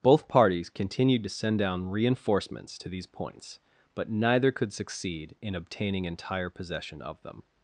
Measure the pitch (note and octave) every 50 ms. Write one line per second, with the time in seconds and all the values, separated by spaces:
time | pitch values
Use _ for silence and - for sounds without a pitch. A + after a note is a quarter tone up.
0 | - B2+ C#3+ D#3 - - - C3 A2+ G2 F#2 F2 E2+ - _ - G2+ F#2+ - -
1 | C3 C3 B2+ A#2 G2+ F#2+ - - - A2 A2 G2+ G2+ F#2+ F2+ F2+ F#2 F#2 G2 G#2+
2 | A2+ B2 B2+ - - - G#2 F#2+ - - - G#1+ - - - - - E2+ F2+ F#2
3 | F2+ _ _ - F2+ - - - - - - _ _ _ _ _ _ _ _ -
4 | - - A2 G#2+ A2+ A#2 B2 B2+ C3 C3+ B2+ - B2+ G#2 - - G2+ - - -
5 | - F#2+ E2+ D#2 D#2 D#2 - _ - G#2+ F#2+ F2 E2+ _ - - G#2+ G2+ G2 F#2+
6 | F#2 E2+ E2+ - - - F#2+ F#2 F2+ F2 _ - F#2 E2 E2+ D2+ - - D#2 D2
7 | B1+ D2 D#2+ _ _ - - - - _ _ _